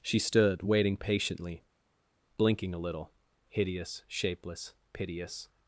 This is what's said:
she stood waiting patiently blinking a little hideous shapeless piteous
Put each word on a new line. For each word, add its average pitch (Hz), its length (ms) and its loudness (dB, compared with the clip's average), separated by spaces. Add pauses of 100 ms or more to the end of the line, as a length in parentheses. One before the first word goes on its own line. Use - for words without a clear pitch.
she - 180 0
stood 104 440 4
waiting 101 340 4
patiently 87 640 -4 (720)
blinking 107 360 2
a 85 60 -6
little 82 320 -6 (380)
hideous 90 580 -4
shapeless - 680 -6 (180)
piteous 87 580 -8 (180)